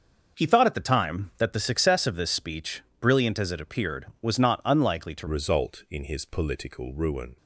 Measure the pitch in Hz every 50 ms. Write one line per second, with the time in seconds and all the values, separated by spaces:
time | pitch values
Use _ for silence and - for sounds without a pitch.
0 | _ _ _ _ _ _ _ - 160 151 233 233 247 220 - - - - 131 117
1 | 92 78 80 92 101 - _ _ 113 113 - 110 - - 123 - - 185 185 180
2 | - 139 85 85 87 85 - - _ 85 78 80 78 - - - _ _ _ _
3 | - 120 135 135 123 113 104 107 101 87 87 80 90 _ - 131 104 82 73 67
4 | - - - _ - 113 104 127 123 123 110 - _ 117 143 156 139 104 85 80
5 | - 85 76 - - 76 78 73 73 - 85 73 64 - - - - _ 80 73
6 | 67 67 76 71 - _ - - 82 73 65 - - - - - 62 64 65 73
7 | 80 78 71 65 62 62 64 _ _